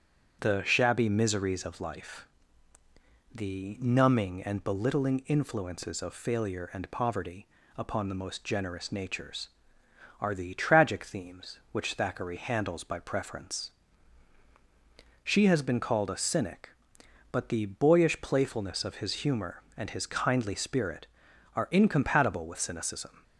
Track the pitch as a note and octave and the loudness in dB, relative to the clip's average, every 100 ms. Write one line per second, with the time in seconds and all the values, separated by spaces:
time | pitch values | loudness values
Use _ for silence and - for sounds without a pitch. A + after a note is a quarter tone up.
0 | _ _ _ _ A2+ G2 - - B2 A#2 | _ _ _ _ 0 2 2 4 4 4
1 | A2 G#2 A2+ G#2 F#2+ F#2 F2 - E2+ D2+ | 2 4 2 2 0 -2 -6 -8 -10 -10
2 | - - - _ _ _ _ - _ - | -14 -18 -20 _ _ _ _ -20 _ -20
3 | _ _ _ A2 G2+ F#2+ G2 A2+ B2+ B2 | _ _ _ -8 -6 -6 -8 -4 2 6
4 | C3 B2 F#2+ F#2 G2 G2+ - G2 A#2+ D3+ | 8 6 2 -4 -4 -2 -2 0 0 2
5 | C3+ C3 - D3 C3 A2 F2+ D#2+ - E2+ | 0 -2 2 0 2 -4 -6 -8 -8 -6
6 | F2+ - - A#2 G#2 F2+ F2 G2 F2+ - | -8 -6 -4 -2 -2 -6 -8 -8 -10 -2
7 | A#2+ G#2 F2 F2+ - _ _ - A#2 A2 | -2 -2 -6 -12 -20 _ _ -10 -4 -2
8 | G2 F#2+ F#2+ - - G#2+ F#2 F2 - G2+ | -2 -4 -6 -8 -4 -2 -2 -6 -6 -6
9 | F#2 - - - - _ _ _ _ _ | -4 -8 -10 -12 -14 _ _ _ _ _
10 | - - G#2 F#2+ F2+ F#2 - D#3+ D3 G2+ | -20 -6 -4 -4 -6 -6 6 6 6 0
11 | - G2+ F2+ F2+ - - _ A2 - - | -8 -12 -12 -16 -18 -20 _ -6 -4 -4
12 | G2 - F2+ F2 - A2+ F#2+ E2+ - F2 | -4 -4 -8 -8 -2 -2 -2 -6 -8 -10
13 | - G2 - C#2+ - - - _ _ _ | -4 -4 -4 -12 -10 -10 -10 _ _ _
14 | - - - - - _ _ _ _ - | -20 -20 -20 -20 -20 _ _ _ _ -20
15 | - _ - G3+ G3+ E3 C3 A#2+ - A2+ | -20 _ 2 6 6 6 4 0 2 0
16 | G2 F#2 - E3+ F#2+ D2+ - _ _ _ | 0 -2 0 0 -2 -6 -20 _ _ _
17 | - - _ B2+ - A#2 G#2 G2 D3 E3+ | -20 -20 _ -4 -2 -2 -2 4 8 8
18 | E3 - - C3+ C3+ A#2 G2 - G2+ - | 6 0 0 0 2 -2 -6 -6 -6 -6
19 | G2+ - D3 A#2+ F2 - _ - G#2+ G2 | -6 -2 -2 -2 -4 -10 _ -10 -8 -8
20 | - - - B2+ G#2 F#2 - C3+ F#2+ D#2 | -6 -2 2 2 0 -6 -2 -2 -2 -6
21 | - _ - - _ - A2 F#3 G#3+ D3+ | -16 _ -20 -20 _ -6 2 4 6 4
22 | B2 D#3 B2 F2 D#2+ F2+ - E2+ - - | 4 4 4 0 -8 -8 -6 -6 -8 -8
23 | - - _ | -14 -18 _